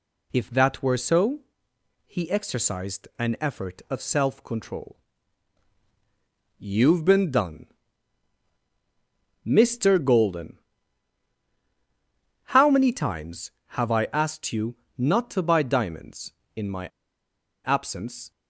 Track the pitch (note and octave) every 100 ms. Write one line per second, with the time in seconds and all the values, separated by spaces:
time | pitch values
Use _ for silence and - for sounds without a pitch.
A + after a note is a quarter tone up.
0 | _ _ _ B2+ G#2+ A#2+ C3+ - C3+ B2+
1 | - E3 G#3+ D4 _ _ _ _ _ _
2 | _ - D#3+ G#3 - A#2+ - F#2 F#2+ -
3 | - - A#2 A2+ D3+ - F#2+ - - C3
4 | - D3 C#3 - - A2+ - F2 - -
5 | _ _ _ _ _ _ _ _ _ _
6 | _ _ _ _ _ _ G2+ G2+ C3 F3
7 | D#3+ G3 F#3+ B2 F2+ D#2 - _ _ _
8 | _ _ _ _ _ _ _ _ _ _
9 | _ _ _ _ - D3 A#3 - G3 F#3+
10 | C3+ A#2+ G#2+ E2+ E2 - _ _ _ _
11 | _ _ _ _ _ _ _ _ _ _
12 | _ _ _ _ - C4 D4 C#4 C4 A#3+
13 | C3+ E2 D#2 E2+ - _ _ - A#2 A2+
14 | A2 D3+ D#3 - - A2 A2+ - _ -
15 | C3 G#3 A#3+ G3 E3 E3 C3+ B2+ G2 D#2+
16 | A#1 - - _ _ - G2+ F#2+ F#2 _
17 | _ _ _ _ _ _ - C#3 - F#2
18 | A#2 - - _